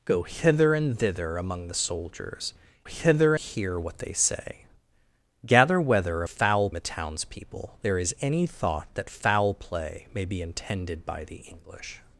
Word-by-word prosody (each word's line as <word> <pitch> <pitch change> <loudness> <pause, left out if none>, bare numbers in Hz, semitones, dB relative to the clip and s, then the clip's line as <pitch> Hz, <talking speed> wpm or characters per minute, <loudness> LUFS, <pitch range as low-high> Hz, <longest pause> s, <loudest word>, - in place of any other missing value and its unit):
Go 85 - +1
hither 155 - +4
and 150 -6 0
thither 85 -5 -2
among 90 -1 -6
the 90 - -11
soldiers 85 -1 -4 0.3
hither 155 -1 +4
hear 95 -10 -5
what 85 0 -8
they - - -9
say. - - +1 0.8
Gather 130 +10 +7
whether 90 - +1
foul 100 +2 +2
the 85 - -7
townspeople 80 -1 -8
there 95 -2 0
is 90 -1 0
any 160 +5 +1
thought - - -4
that - - -7
foul 100 -1 +2
play 80 -3 -9
may 95 -2 -3
be 90 -2 -6
intended 85 -1 -7
by - - -8
the - - -15
English. - - -15
95 Hz, 150 wpm, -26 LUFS, 85-130 Hz, 0.8 s, Gather